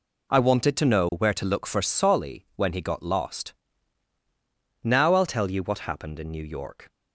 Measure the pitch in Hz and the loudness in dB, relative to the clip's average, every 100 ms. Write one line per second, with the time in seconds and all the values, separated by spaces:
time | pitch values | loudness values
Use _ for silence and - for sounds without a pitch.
0 | _ _ _ 135 127 127 147 135 143 104 | _ _ _ 4 6 4 2 2 4 4
1 | 90 85 107 98 95 98 - 104 - - | 2 2 0 0 -2 -2 -2 -4 -2 0
2 | 196 175 71 110 _ - 98 87 82 82 | 2 2 -2 -12 _ -4 -2 -2 -4 -6
3 | 87 92 - - - _ _ _ _ _ | -2 -2 -2 -10 -14 _ _ _ _ _
4 | _ _ _ _ _ _ _ _ 117 127 | _ _ _ _ _ _ _ _ 0 2
5 | 156 185 185 123 98 95 95 101 - 76 | 4 4 2 0 0 -2 -2 -4 -4 -8
6 | 78 78 80 80 78 76 69 - - _ | -8 -8 -8 -8 -8 -8 -10 -14 -20 _
7 | _ | _